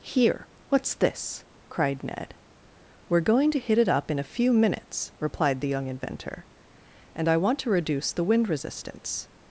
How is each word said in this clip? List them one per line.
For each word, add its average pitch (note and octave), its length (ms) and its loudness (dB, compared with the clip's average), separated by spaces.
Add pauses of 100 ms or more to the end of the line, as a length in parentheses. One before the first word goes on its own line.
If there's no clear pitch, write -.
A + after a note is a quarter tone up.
"Here! - 460 2 (200)
What's - 260 0
this?" - 480 -2 (260)
cried C#3 320 -2
Ned. - 320 -8 (720)
"We're E3+ 140 2
going B3 300 4
to D4 80 0
hit A3 180 2
it A#3 100 4
up C#3+ 220 0
in D3+ 80 0
a C#3 60 -2
few A#3+ 280 0
minutes," - 680 0
replied D3 420 0
the C#3 60 -2
young C3+ 180 -2
inventor, - 640 -8 (680)
"and D#3+ 160 -2
I E3 80 4
want G#3 220 0
to - 100 -4
reduce D#3 420 0
the F3 120 -2
wind A3+ 260 2
resistance." - 800 -8 (220)